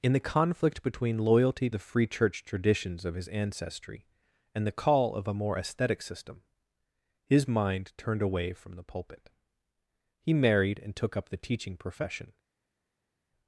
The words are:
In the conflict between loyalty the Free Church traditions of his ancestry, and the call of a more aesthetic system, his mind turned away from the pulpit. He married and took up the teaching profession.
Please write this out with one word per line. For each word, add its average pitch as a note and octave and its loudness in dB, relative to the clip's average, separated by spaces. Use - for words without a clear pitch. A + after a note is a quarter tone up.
In B2+ 4
the C3+ 2
conflict D#3+ 0
between A#2 -2
loyalty A#2+ 4
the G#2+ -4
Free A#2 2
Church - 2
traditions F#2 0
of E2+ -4
his F2+ -8
ancestry, - -6
and G#2+ -2
the G#2 0
call C3+ 2
of G2+ -4
a G2+ -4
more G#2 -2
aesthetic - -2
system, - -14
his C#3 4
mind G2 0
turned G#2+ -4
away F2+ -2
from F#2 -16
the F2+ -16
pulpit. - -14
He D#3 -2
married G#2 4
and G#2 -12
took - -4
up G2 -6
the G2 -8
teaching G2 -6
profession. - -10